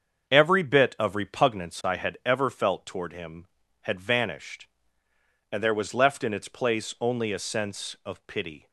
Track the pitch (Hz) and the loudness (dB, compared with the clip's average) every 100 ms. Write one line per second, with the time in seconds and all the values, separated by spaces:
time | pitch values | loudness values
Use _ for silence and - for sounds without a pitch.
0 | _ _ _ 139 156 190 143 143 123 - | _ _ _ 6 8 4 4 4 4 2
1 | 107 101 98 - 139 107 85 - 92 90 | -2 0 -6 2 2 2 -10 -6 -4 -2
2 | 95 85 123 127 131 - 107 90 - 98 | -4 -4 0 2 0 0 0 0 -6 -8
3 | 87 87 82 82 85 _ _ _ - 95 | -8 -10 -14 -14 -20 _ _ _ -8 -6
4 | 98 123 107 73 - - - _ _ _ | -2 0 0 -6 -14 -18 -20 _ _ _
5 | _ _ _ _ _ 107 113 107 98 117 | _ _ _ _ _ -2 0 0 -2 4
6 | 139 - 123 101 - - 123 113 - - | 2 2 -4 -4 -8 -4 -2 -2 -4 -4
7 | 120 123 113 95 - 113 104 98 - - | -4 -2 -2 -4 -4 -4 -4 -6 -12 -12
8 | - 90 - 107 87 71 _ | -14 -14 -8 -8 -8 -12 _